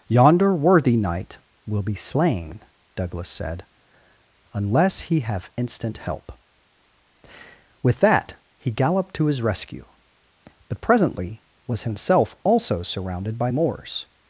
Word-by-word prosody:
"Yonder 165 +12 +6
worthy 155 -7 +5
knight 90 -5 -4 0.3
will 105 -1 -3
be 105 +1 -4
slain," 100 - 0 0.3
Douglas 90 -1 -6
said, 85 +3 -5 0.9
"unless 120 - +2
he 165 -2 0
have 105 -6 -6
instant 115 -2 -4
help." - - -9 1.5
With - - +2
that - - +3 0.2
he 125 - -4
galloped 180 - 0
to 155 - +1
his 145 -5 0
rescue, 110 -5 -3 0.8
but - - -8
presently 90 +5 +1 0.3
was 115 -6 -2
himself 120 - +2
also 215 - +2
surrounded 95 +4 -5
by 125 +1 -1
Moors. 150 +6 -2
115 Hz, 120 wpm, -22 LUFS, 95-160 Hz, 1.5 s, Yonder